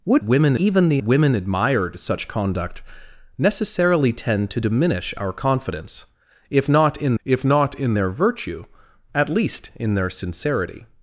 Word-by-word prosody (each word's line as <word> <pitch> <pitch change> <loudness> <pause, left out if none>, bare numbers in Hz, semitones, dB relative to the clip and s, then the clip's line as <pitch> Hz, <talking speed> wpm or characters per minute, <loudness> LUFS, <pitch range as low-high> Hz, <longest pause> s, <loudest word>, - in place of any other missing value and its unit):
Would - - +3
women 135 +5 +3
even 190 -3 +3
the 140 -3 +1
women 135 +5 +3
admired 95 -2 -1
such - - -2
conduct 90 -3 -4 0.6
necessarily 180 - +3
tend 105 -3 -2
to 120 - -3
diminish 115 - 0
our 95 -2 -4
confidence, 135 +5 -3 0.4
if 140 0 +1
not 150 0 +4
in 130 -5 +1
if 130 0 0
not 140 +1 +3
in 125 -5 0
their 100 -3 0
virtue, 95 - -2 0.5
at - - +1
least - - -2
in 110 -3 -2
their 95 -2 -1
sincerity? 90 -3 -3
130 Hz, 145 wpm, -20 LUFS, 100-145 Hz, 0.6 s, not